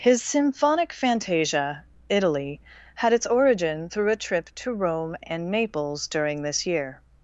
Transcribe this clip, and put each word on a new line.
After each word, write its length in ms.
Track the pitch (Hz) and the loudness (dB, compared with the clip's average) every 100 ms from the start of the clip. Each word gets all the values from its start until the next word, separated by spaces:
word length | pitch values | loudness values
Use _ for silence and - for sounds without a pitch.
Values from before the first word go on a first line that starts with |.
His 200 | 240 247 | 6 4
symphonic 680 | - 294 285 - 294 311 330 | 2 2 2 2 2 2 -2
fantasia, 880 | - 254 233 196 165 156 151 143 147 - - - | -2 0 0 0 0 2 0 -2 -6 -14 -20 -2
"Italy," 500 | 202 185 143 143 147 - - - | 2 2 0 -4 -10 -16 -20 -20
had 180 | - 233 | -2 2
its 140 | 233 202 | 2 2
origin 600 | 240 277 214 165 156 170 | 4 4 4 0 -2 -6
through 260 | 208 208 | -2 0
a 100 | 220 | 0
trip 260 | - 175 - - | -2 -2 -4 -10
to 160 | 254 | -6
Rome 460 | 220 185 160 160 170 | -2 -2 -2 -4 -8
and 280 | - 165 170 | -8 -6 -2
Naples 560 | 214 220 151 147 147 - | -2 -2 -2 -4 -6 -4
during 340 | 160 151 147 | -2 -2 -2
this 240 | 147 143 185 | -4 -4 -2
year. 360 | 170 135 131 _ _ | -2 -4 -12 _ _